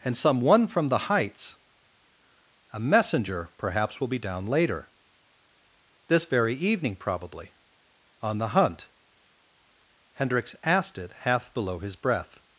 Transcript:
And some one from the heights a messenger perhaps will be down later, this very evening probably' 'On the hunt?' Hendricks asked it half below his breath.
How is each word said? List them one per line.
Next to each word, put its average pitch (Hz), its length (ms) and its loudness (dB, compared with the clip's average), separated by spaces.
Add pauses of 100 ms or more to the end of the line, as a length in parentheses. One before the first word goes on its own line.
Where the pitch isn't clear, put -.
And 123 140 -2
some 135 240 4
one 208 260 6
from 160 200 0
the 131 220 0
heights 156 480 -2 (1160)
a 107 60 -8
messenger 110 760 2
perhaps 107 420 -2
will 131 80 -2
be 123 120 -4
down 95 260 -6
later, 120 440 -2 (1200)
this 165 180 4
very 120 300 2
evening 156 400 -2
probably' 87 560 -8 (720)
'On 107 160 -4
the 110 120 -2
hunt?' 123 380 0 (1300)
Hendricks 123 500 -2
asked 175 340 0
it 90 220 -10
half 123 340 -2
below 92 260 -4
his 95 160 -8
breath. - 440 -4 (180)